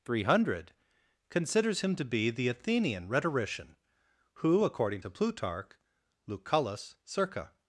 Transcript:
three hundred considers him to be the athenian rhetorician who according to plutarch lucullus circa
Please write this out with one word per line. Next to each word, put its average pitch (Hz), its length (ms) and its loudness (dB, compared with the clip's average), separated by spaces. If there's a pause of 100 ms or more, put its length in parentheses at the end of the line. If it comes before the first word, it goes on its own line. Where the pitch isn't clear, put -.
three 113 200 0
hundred 120 500 2 (540)
considers 214 540 0
him 190 140 0
to 143 100 -4
be 117 240 2
the 123 180 -2
athenian 123 640 -2
rhetorician 123 640 -2 (600)
who 180 280 4
according 101 400 0
to 95 100 -10
plutarch 98 720 -4 (480)
lucullus 107 760 -2
circa 190 480 -4 (160)